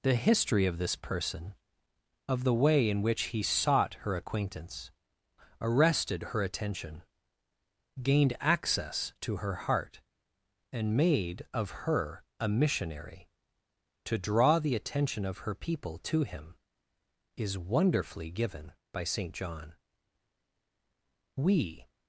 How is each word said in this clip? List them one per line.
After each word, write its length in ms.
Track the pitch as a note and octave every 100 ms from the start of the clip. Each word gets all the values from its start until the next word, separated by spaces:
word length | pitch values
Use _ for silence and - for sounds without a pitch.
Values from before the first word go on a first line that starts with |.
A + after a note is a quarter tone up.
The 120 | C3+
history 500 | B2 C#3 A#3 - G#2
of 140 | F#2+ E2+
this 160 | F2
person, 580 | - - F#2+ - E2 F2+ - _ _ _ _ _ _ -
of 160 | B2+
the 120 | B2+
way 340 | A#2 C#3+ D3+ A2+
in 140 | G2+
which 200 | G#2+ A#2 -
he 80 | A2+
sought 600 | G2+ - - C3+ G2 -
her 100 | G#2
acquaintance, 720 | F2+ - G#2+ G2 F2 E2+ - - _ _ _ _ _ - _
arrested 640 | A#2 A#2+ E3 D#3 - F2+ -
her 100 | A2+
attention, 640 | F#2+ - G#2 G2 D#2+ D2+ - _ _ _ _ _ _ _ _ -
gained 340 | B2+ C#3+ C#3 -
access 760 | C#3+ E3+ - - D#2+ - - _
to 160 | - G2+
her 160 | G2+
heart, 480 | F#2 - A2+ - - _ _ _ _ _ _ _
and 240 | A#2+ G#2+ A2+
made 480 | F3 C3 F2 F2+ -
of 320 | A#2+ G2+ -
her 380 | - C3+ D2+ - _ _
a 80 | A2
missionary 800 | G#2+ D3 - F2 D2 D#2 D#2+ - _ _ _ _ _ _ _
to 120 | - A2+
draw 400 | F2+ G#2+ C3 E3
the 160 | D3+
attention 500 | A#2 - C#3 C#3+ -
of 160 | F#2+ F#2
her 140 | -
people 460 | G2 - E3+ E2+ D#2+
to 240 | - D#3+
him, 320 | C#3+ D#2+ D#2+ - _ _ _ _ _ _ _ -
is 220 | G#2 G2
wonderfully 720 | F2 B2 F#3+ A2+ E2 - D#2+
given 400 | F#2+ A2+ D2+ C#2 - _
by 120 | E2+
Saint 320 | E2+ - F2
John. 420 | - F2+ D#2+ D#2+ - _ _ _ _ _ _ _ _ _ _ _ _ _ _ _
We 540 | - D#3 G3 F#2 D#2 - _